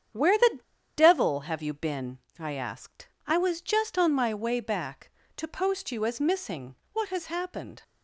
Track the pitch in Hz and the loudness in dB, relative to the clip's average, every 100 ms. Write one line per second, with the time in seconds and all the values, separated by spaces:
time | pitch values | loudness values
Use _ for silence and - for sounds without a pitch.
0 | _ 214 311 427 466 302 _ _ _ - | _ 0 2 6 4 2 _ _ _ 6
1 | 311 302 190 143 143 156 151 147 160 143 | 6 8 2 0 -4 -4 -4 -2 -4 -2
2 | 127 127 _ - 156 139 120 110 - - | -6 -10 _ -10 -6 -4 -6 -8 -16 -20
3 | - _ - 339 359 339 - 427 440 - | -20 _ -2 0 0 -2 -2 -2 0 2
4 | 339 277 233 214 226 240 220 196 139 - | 2 2 0 -2 -2 -2 -2 -4 -4 -10
5 | - _ _ - 311 - 381 381 - 233 | -20 _ _ -10 -10 -2 -2 -2 -4 -2
6 | 220 226 294 381 - 156 127 - _ 453 | -2 0 0 0 -2 -8 -8 -16 _ -4
7 | 415 370 - 339 359 - 113 - _ _ | -2 -4 -4 -6 -4 -6 -10 -14 _ _